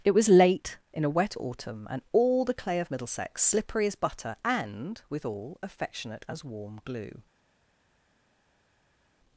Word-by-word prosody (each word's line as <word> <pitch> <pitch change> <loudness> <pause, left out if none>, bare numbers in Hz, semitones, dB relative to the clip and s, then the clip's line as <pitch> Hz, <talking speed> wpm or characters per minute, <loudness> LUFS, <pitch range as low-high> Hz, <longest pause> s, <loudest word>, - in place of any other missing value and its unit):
It 200 -1 +4
was 220 +1 +6
late 185 0 +7
in 155 -1 -2
a 145 - +1
wet 180 +7 +1
autumn, 120 -4 -9
and 130 0 -6
all 255 +2 +5
the 250 0 -2
clay 180 -6 -3
of 175 -3 -5
Middlesex 125 -4 -5
slippery 215 0 +3
as 205 - -3
butter 115 -3 -4
and, 115 - -3
withal, 145 - -7
affectionate 120 - -8
as 160 +1 -10
warm 110 -5 -12
glue. 120 -6 -10
155 Hz, 140 wpm, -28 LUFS, -, -, late